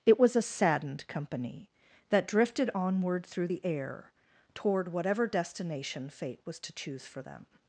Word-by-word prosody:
It 225 +1 +9
was 245 -1 +8
a 235 - +6
saddened 150 -8 +1
company 150 - -7 0.4
that 200 -3 +5
drifted 235 +4 +3
onward 185 -1 0
through 175 -1 -2
the 180 0 -4
air 150 -7 -4 0.4
toward 190 -3 0
whatever 195 +7 +2
destination 170 - -4
Fate 130 -3 -8
was 165 0 -9
to 165 - -9
choose 135 -5 -9
for 135 - -11
them. - - -15
180 Hz, 155 wpm, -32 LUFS, 150-200 Hz, 0.4 s, It